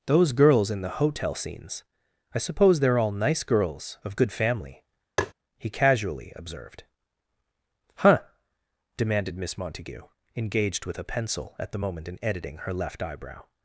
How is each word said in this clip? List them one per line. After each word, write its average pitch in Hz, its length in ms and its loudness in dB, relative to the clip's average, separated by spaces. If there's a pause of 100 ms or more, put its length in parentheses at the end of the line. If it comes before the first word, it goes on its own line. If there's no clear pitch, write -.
"Those 156 260 4
girls 123 380 6
in 101 100 -4
the 92 160 -6
hotel 147 380 0
scenes - 480 -12 (500)
I 123 60 -2
suppose 180 400 4
they're 127 180 4
all 110 140 2
nice 104 320 0
girls 90 600 0
of 98 120 -8
good 117 160 2
family?" 110 520 -4 (760)
he 110 100 -6
casually 104 680 0
observed. - 500 -14 (1120)
"Huh?" 185 260 6 (760)
demanded 104 400 -2
Miss 92 220 -6
Montague, 80 480 -10 (280)
engaged 107 520 -2
with 87 100 -6
a 87 80 -8
pencil - 540 -6
at - 120 -8
the 101 140 -4
moment 85 240 -6
in 90 160 -10
editing 87 360 -6
her - 140 -8
left 90 300 -6
eyebrow. - 400 -12 (220)